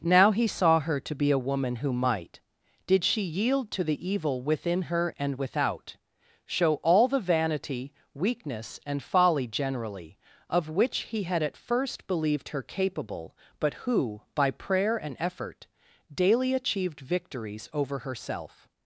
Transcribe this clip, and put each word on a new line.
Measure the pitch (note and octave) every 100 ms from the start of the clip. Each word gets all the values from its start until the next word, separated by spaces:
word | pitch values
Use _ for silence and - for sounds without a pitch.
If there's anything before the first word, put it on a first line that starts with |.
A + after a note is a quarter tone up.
Now | E3 F3+ G3+
he | G3+ A#3
saw | - F3 D#3+
her | D3 C#3+
to | -
be | C#3 C#3+
a | C#3
woman | B2+ C#3 C3 A#2+
who | C#3
might, | B2 B2+ G#2 E2+ - _ _ _ _ -
did | F#3+
she | - A3+
yield | F#3 D#3+ A3+ C#4 A3
to | -
the | D#3 C#3+ F3+
evil | G3 D3+ B2+
within | C3 D#3 E3+ F3
her | C#3+ E3+ E3+ -
and | C#3+ C3
without, | C3 D3+ C3 F2 - - _ _ _ _
show | _ - E3 D#3
all | E3 F#3 A#3+
the | C4+
vanity, | F3+ D#3+ D#3+ D3+ - B2+ C3 _ _
weakness, | C3+ G3+ A#3+ D3+ A2 A2+ -
and | - C#3+
folly | - F#3 F3+ D3+
generally, | B2 A#2+ C3+ C3 A2 G2 E2 - _ _ _
of | F3 D#3
which | D#3+ B3+ -
he | - A3
had | F3 F3
at | D3+
first | - - A#3+ C4+ - -
believed | F3+ D#3 D3 -
her | C#3+
capable, | - - F#3+ E3+ G#2 F#2 E2 _ - _
but | D3+ -
who, | - A#3 B2 G#2+ _
by | - C#3
prayer | - - F#3+ G3+ A#3
and | D3+ B2+
effort, | F3+ - G2+ - - _ _ _ _
daily | C#3+ F3+ A#3+ B3+
achieved | C4 - G3 F#3 D3+
victories | C3 F3 _ B2+ G#2+ G#2+ -
over | D3+ C3 C#3
herself. | C3+ B2+ - G2 D#2+ - _ _